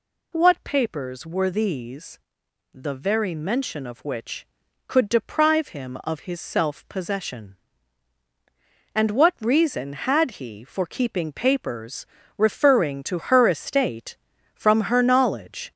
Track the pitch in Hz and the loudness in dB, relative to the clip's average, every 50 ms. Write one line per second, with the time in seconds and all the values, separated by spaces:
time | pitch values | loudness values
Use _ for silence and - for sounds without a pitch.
0 | _ _ _ _ _ _ - 320 330 359 359 _ _ - - 277 247 - - 151 | _ _ _ _ _ _ -2 4 6 6 6 _ _ -2 0 0 0 0 -2 -6
1 | 131 127 127 127 - 165 165 190 190 190 175 208 220 208 156 127 117 117 127 151 | -6 -6 -8 -10 -10 -6 -2 0 0 0 2 0 0 0 0 -4 -6 -8 -10 -12
2 | - - - _ _ _ _ _ _ _ _ _ _ _ _ 131 131 147 139 131 | -14 -18 -20 _ _ _ _ _ _ _ _ _ _ _ _ -8 -6 -6 -6 -2
3 | 147 196 214 226 214 190 165 156 151 180 226 277 254 - - 151 135 123 120 - | -2 -2 0 0 -2 -2 -4 -4 -4 -2 -2 -2 -4 -4 -8 -8 -8 -8 -10 -8
4 | _ 131 131 113 - - - - - _ _ _ _ _ _ _ _ - - 254 | _ -6 -6 -6 -6 -10 -14 -14 -14 _ _ _ _ _ _ _ _ 0 2 2
5 | 226 202 - 233 _ - - - 302 311 311 311 302 - - 147 131 127 127 - | 2 4 0 0 _ 0 0 2 4 4 4 2 0 -4 -8 -8 -8 -8 -8 -8
6 | - - 160 147 - 185 175 170 - - - 208 165 151 147 - _ _ - 196 | -6 -6 -6 -6 -6 -10 -10 -8 -10 -4 0 0 0 0 -2 -8 _ _ -8 -8
7 | 175 175 202 196 - - - 113 107 95 95 _ _ _ _ _ _ _ _ _ | -4 -4 -6 -6 -6 -8 -10 -10 -12 -14 -18 _ _ _ _ _ _ _ _ _
8 | _ _ _ _ _ _ _ _ _ _ _ _ _ _ _ _ _ _ _ 214 | _ _ _ _ _ _ _ _ _ _ _ _ _ _ _ _ _ _ _ 0
9 | 220 208 208 240 302 349 - _ 220 226 269 320 339 294 - 127 135 143 143 - | 0 0 4 4 4 4 2 _ -2 0 2 2 2 0 -2 -6 -6 -6 -8 -6
10 | - 254 185 311 330 254 - - 135 117 107 101 120 _ - - 180 - - - | -2 0 2 2 0 0 -4 -10 -10 -10 -10 -12 -16 _ -4 -4 -4 -4 -2 -2
11 | 247 - - 180 165 156 - - - 262 277 262 - 139 120 113 110 117 - - | -2 -2 -2 -4 -4 -4 -6 -2 0 0 0 0 -2 -6 -8 -8 -10 -12 -14 -14
12 | - _ _ _ _ _ _ - 208 214 - - - 285 269 226 170 147 139 139 | -16 _ _ _ _ _ _ 0 0 0 2 4 6 6 6 6 4 0 -2 -6
13 | 135 - 190 165 - - 262 254 247 208 160 - - - - 277 262 156 113 117 | -4 -4 -6 -6 0 4 6 6 6 6 2 0 -4 -2 0 0 0 0 -4 -6
14 | _ - - _ _ _ _ _ _ _ _ _ - 214 214 220 196 180 233 247 | _ -16 -18 _ _ _ _ _ _ _ _ _ 2 4 4 4 2 2 2 2
15 | 247 247 254 262 262 214 135 107 92 95 - - - - _ | 4 4 4 4 4 2 0 -4 -8 -12 -14 -14 -14 -14 _